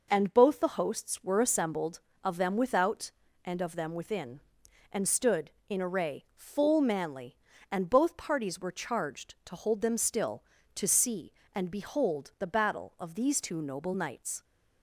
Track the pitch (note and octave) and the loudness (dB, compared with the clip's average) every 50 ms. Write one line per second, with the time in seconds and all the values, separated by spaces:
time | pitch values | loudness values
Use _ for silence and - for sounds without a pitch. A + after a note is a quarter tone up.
0 | _ _ G3+ G3+ G3+ F#3+ _ A#3+ B3 D4+ D4 - D#4+ D4+ - - F#3 F#3 A3+ - | _ _ 2 2 2 6 _ 8 8 8 8 2 -2 0 0 0 -2 0 -2 -4
1 | - - - - - F3+ F#3+ G#3 B3 - - - E3+ D#3+ D3+ D#3 D#3 E3 F3 - | -6 -8 -10 -6 -2 0 2 2 2 2 2 0 0 -2 -2 -2 -4 -4 -6 -10
2 | _ _ _ _ - F#3+ F3 E3+ F#3+ F3+ G3 A3 C4 B3 - F#3 F3+ G3+ A3+ - | _ _ _ _ -6 -4 0 0 0 0 2 0 0 2 2 2 2 2 0 -4
3 | - - _ _ _ _ _ _ _ F3+ F3+ F3 F#3 E3 E3+ E3+ D#3+ D#3+ E3 E3+ | -10 -14 _ _ _ _ _ _ _ -8 -4 -4 -4 -4 -4 -6 -6 -6 -6 -8
4 | E3 - A3 F#3+ D3 A#2+ B2 D3 _ _ _ _ _ - _ _ _ _ - G3 | -6 -4 -6 -6 -6 -8 -12 -16 _ _ _ _ _ -20 _ _ _ _ -4 -2
5 | G3 - - - - A#3+ G3+ D#3+ D3+ - _ _ _ _ G#3 F#3+ F#3 F3+ F3+ F#3+ | 0 0 0 2 4 2 2 2 -2 -8 _ _ _ _ -4 -4 -2 -2 -2 -2
6 | E3+ D3+ C3+ C3+ _ _ _ _ - - - C#4+ D4 D4+ D#4 D#4+ C#4+ A#3+ G#3 F#3+ | -2 -2 -4 -8 _ _ _ _ -20 -6 0 2 4 4 6 4 4 4 2 0
7 | F3+ D#3 C3+ C3 B2 B2 _ _ _ _ - - - _ G3+ F#3+ F#3+ E3+ B3+ C4 | -2 -4 -6 -10 -14 -16 _ _ _ _ -20 -20 -10 _ -2 -2 0 4 6 4
8 | D#4+ E4+ - - - - D4+ C#4 A3 F#3 E3 - - F3+ - - - - A#3+ A3 | 4 4 0 -8 -4 -2 -2 0 0 -4 -6 -4 -8 -8 -8 -8 -6 -4 -2 -2
9 | E3 C#3+ A#2+ - - - - _ _ - F#3 - - G#3+ A3+ G#3 A3+ A3+ A#3 A3 | -2 -4 -6 -10 -18 -18 -20 _ _ -16 -16 -6 -2 -2 -2 0 0 -2 0 0
10 | - - - A#3 F3 A#2 G#2 - _ _ _ _ _ _ _ - - - - - | -2 -2 0 -2 -2 -2 -4 -8 _ _ _ _ _ _ _ -4 0 2 2 2
11 | - B3+ A3+ F3+ A2 - _ _ _ _ _ G#3 F#3 F3 F3 G#3 - - - D4 | 2 0 -2 -8 -10 -14 _ _ _ _ _ -4 -4 -4 -6 -8 -10 -6 -2 0
12 | C4+ F#3+ D#3 C#3 C#3+ - _ _ G3 E3+ - A3 G#3+ G#3 - - F2 - _ _ | 0 0 0 -2 -6 -12 _ _ -8 -2 0 0 0 0 -2 -4 -10 -14 _ _
13 | F#3 E3 E3 G#3+ A#3+ C#4+ C#4+ - - - F3+ D#3+ D#3 C#3 C3 C#3 D#3+ F#3 F#3+ F#3+ | -12 -10 -6 -2 -2 0 0 0 -2 -4 -6 -6 -6 -6 -8 -6 -4 -4 -2 -2
14 | E3+ C#3+ A2+ - _ - - - _ _ _ _ _ _ _ _ | -4 -4 -6 -10 _ -10 -10 -10 _ _ _ _ _ _ _ _